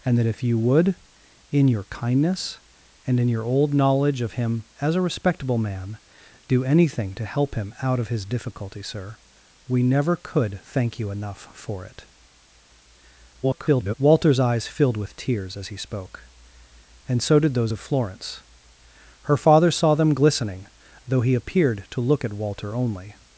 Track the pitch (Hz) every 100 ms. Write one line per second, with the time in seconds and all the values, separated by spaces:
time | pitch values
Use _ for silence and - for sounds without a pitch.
0 | 127 120 113 110 123 113 120 139 180 180
1 | _ _ _ _ _ 143 139 110 98 -
2 | 120 127 160 185 - - _ _ _ _
3 | - 123 120 113 113 131 147 143 135 135
4 | 143 135 117 - 117 117 - - 147 175
5 | 180 - 180 175 131 120 107 95 95 110
6 | _ - - - - 127 127 156 165 -
7 | 98 95 107 143 143 110 101 113 131 127
8 | 110 117 98 120 - - 98 101 - 104
9 | 95 107 _ _ _ _ - 123 123 139
10 | 147 170 - 156 110 98 - 131 117 -
11 | 104 101 104 98 - - - 98 98 -
12 | - _ _ _ _ _ _ _ _ _
13 | _ _ - _ 135 - - 131 95 110
14 | 139 156 165 127 123 120 - - 139 107
15 | 101 - - 113 92 101 95 98 - 107
16 | 92 - - - - - - - _ -
17 | - 120 - 151 151 123 113 110 - 139
18 | 107 98 - - - - _ _ - -
19 | - - - 143 160 156 175 - 160 151
20 | 156 131 147 - 110 92 98 _ - -
21 | - 131 120 123 - 190 147 104 - -
22 | 120 143 113 104 107 101 104 113 123 95
23 | 92 - _